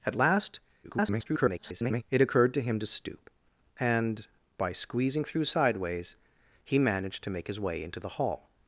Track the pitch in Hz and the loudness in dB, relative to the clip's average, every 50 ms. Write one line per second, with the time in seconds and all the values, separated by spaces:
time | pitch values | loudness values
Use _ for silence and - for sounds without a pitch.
0 | - 110 - 110 131 156 185 208 - - - - _ _ _ _ _ - - - | -2 -2 2 4 4 4 4 2 0 -4 -12 -14 _ _ _ _ _ -6 0 0
1 | 208 - 101 113 - - 156 147 143 113 90 87 - - 95 - 117 127 113 120 | 0 2 0 -2 0 -2 0 2 2 2 2 0 -6 -10 -6 -2 0 0 0 0
2 | - _ 135 127 131 - - 123 120 127 131 147 117 120 110 107 107 - - - | -2 _ 4 4 4 4 6 4 4 6 4 0 0 0 0 0 -2 -2 -4 -4
3 | _ - - - _ - _ _ _ _ _ _ _ _ _ - 131 120 117 117 | _ -8 -10 -10 _ -20 _ _ _ _ _ _ _ _ _ -2 0 2 2 2
4 | 113 113 110 107 107 _ _ _ _ _ _ - 95 90 90 - - _ - 120 | 2 0 -2 -4 -10 _ _ _ _ _ _ -4 -4 -2 -2 -4 -6 _ -2 0
5 | 131 131 135 151 147 - - 160 156 - - 165 147 123 110 98 92 85 87 87 | 0 0 0 -2 -4 -2 -2 -2 -2 0 2 2 2 2 2 0 -2 -2 -2 -4
6 | 87 - - _ _ _ _ _ _ _ _ _ _ - 135 139 139 120 98 95 | -6 -8 -14 _ _ _ _ _ _ _ _ _ _ 2 2 4 4 4 2 0
7 | 95 98 - - - 104 95 90 - - 101 107 101 92 82 82 80 82 - 92 | -2 -4 -6 -6 -6 -4 -4 -4 -6 -6 -6 -4 -4 -4 -2 -4 -6 -8 -8 -8
8 | 90 98 - - 139 110 78 - - _ _ _ _ | -10 -8 -4 -2 -2 -2 -2 -6 -10 _ _ _ _